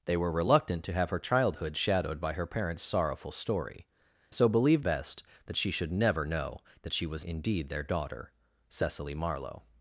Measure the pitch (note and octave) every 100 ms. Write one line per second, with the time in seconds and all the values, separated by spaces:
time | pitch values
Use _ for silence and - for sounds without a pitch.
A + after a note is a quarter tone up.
0 | - F2 F2 D#2+ F2+ D3+ - E2+ F2 F2+
1 | F2 F2+ - B2+ A#2+ - D#2+ D2+ - F#2+
2 | D#2+ D#2+ D#2 D#2+ E2+ A2+ F2+ E2 - G2
3 | D#2+ C2+ D#2 - - G2 B1 - - _
4 | _ _ _ - A#2+ A2+ C3+ D#3 F2+ D2
5 | - - - - - - G2+ - D#2+ F2+
6 | A2+ D#2+ D2 D#2+ C#2 - _ - E2+ -
7 | E2 D#2 E2 E2 F#2 G2 C#2 D2+ C#2+ E2+
8 | D2 A#1 - _ _ _ _ - D#2 -
9 | D2 D2 E2 C#2+ C2 G1+ - _